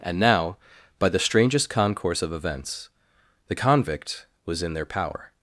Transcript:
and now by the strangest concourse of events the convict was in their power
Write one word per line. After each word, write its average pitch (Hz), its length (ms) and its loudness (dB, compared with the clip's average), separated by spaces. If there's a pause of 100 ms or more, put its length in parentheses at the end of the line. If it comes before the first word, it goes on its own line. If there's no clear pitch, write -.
and 87 180 -4
now 98 380 2 (420)
by 98 100 4
the 92 100 2
strangest 127 500 2
concourse 101 520 0
of 82 120 -4
events 78 560 -8 (580)
the - 80 -2
convict 123 720 0 (180)
was 85 180 -4
in 82 100 -4
their 78 120 -4
power - 460 -6 (120)